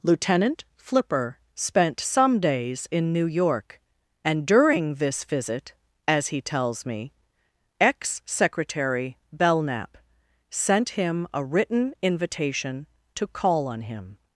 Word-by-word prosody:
Lieutenant 185 - +3
Flipper 140 - -1 0.2
spent 175 -5 +1
some 260 -3 +4
days 130 -6 -1
in 165 0 0
New 170 0 +1
York, 165 - -1 0.5
and 155 -1 0
during 215 - +5
this 140 -1 -1
visit, 125 -3 -5 0.3
as 150 -2 +3
he 145 -3 -4
tells 125 -4 -3
me, 115 +2 -8 0.7
ex - - +3
Secretary 130 -5 -1
Belknap 155 - +1 0.5
sent 210 +5 +1
him 170 -2 -1
a 140 0 -2
written 230 - +1
invitation 150 -6 -2 0.3
to 210 - -3
call 170 -7 0
on 115 -3 -7
him. 105 -3 -12
155 Hz, 115 wpm, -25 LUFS, 130-180 Hz, 0.7 s, during